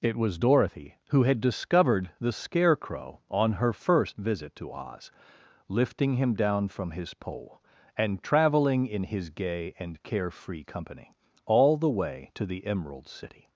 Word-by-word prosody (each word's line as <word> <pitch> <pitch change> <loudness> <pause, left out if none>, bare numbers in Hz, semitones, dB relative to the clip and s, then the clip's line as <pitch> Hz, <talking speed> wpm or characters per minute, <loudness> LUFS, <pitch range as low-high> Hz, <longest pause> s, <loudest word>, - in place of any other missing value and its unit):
It 115 -1 0
was 110 -7 -1
Dorothy 105 - +2
who 135 -3 +5
had 130 -3 +2
discovered 125 - +2
the 120 0 0
Scarecrow 170 +6 0
on 110 0 +2
her 120 +1 +1
first 170 - +1
visit 100 -8 -5
to - - -11
Oz, - - -13 0.6
lifting 125 +5 0
him 125 -2 +1
down 100 -1 0
from 90 -3 -7
his 85 0 -8
pole - - -13 0.4
and 100 -4 -1
traveling 145 -4 +3
in 105 -5 -4
his 95 -3 -6
gay 85 0 -6
and 85 -4 -10
carefree 90 -5 -6
company 75 - -13 0.3
all 140 +7 +6
the 160 0 +2
way 95 - -4
to 105 - -4
the 95 +1 -8
Emerald 80 -10 -6
City. - - -16
105 Hz, 155 wpm, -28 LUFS, 90-130 Hz, 0.6 s, all